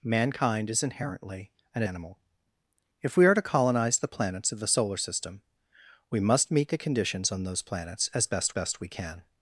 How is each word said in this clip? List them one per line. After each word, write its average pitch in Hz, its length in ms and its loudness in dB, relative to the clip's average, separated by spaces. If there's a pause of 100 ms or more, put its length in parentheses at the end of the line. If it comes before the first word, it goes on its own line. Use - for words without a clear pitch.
"Mankind 113 680 0
is 113 100 0
inherently 98 680 -8 (240)
an 117 80 0
animal. 90 360 -4 (840)
If 139 160 0
we 180 80 10
are 196 80 8
to 208 80 2
colonize 123 580 2
the - 80 -4
planets 95 460 -4
of 104 60 -10
the 107 80 -4
Solar 101 300 0
System, 92 440 -8 (680)
we 113 100 2
must 113 320 4
meet 147 180 2
the 160 80 0
conditions 101 520 -2
on 95 140 -4
those 92 180 -4
planets 85 520 -6
as 117 120 0
best - 300 -2
best - 320 -6
we 90 80 -10
can. 87 360 -10 (180)